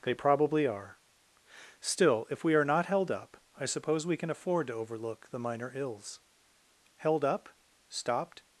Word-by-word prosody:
"They 125 - +1
probably 150 +3 +4
are. 100 -5 -4 0.8
Still, 110 - +4
if - - -6
we 160 -2 +5
are 150 -1 +6
not 155 +5 +3
held 195 -1 +2
up, - - -7 0.2
I - - -6
suppose 155 +2 0
we 170 -3 +1
can 170 +1 -5
afford 170 +1 -1
to - - -5
overlook 115 0 -8
the 130 - -8
minor 120 +1 -5
ills." 125 -7 -7 0.8
"Held 155 -1 +1
up?" 135 - 0 0.4
"Stopped - - -3
145 Hz, 160 wpm, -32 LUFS, 115-155 Hz, 0.8 s, are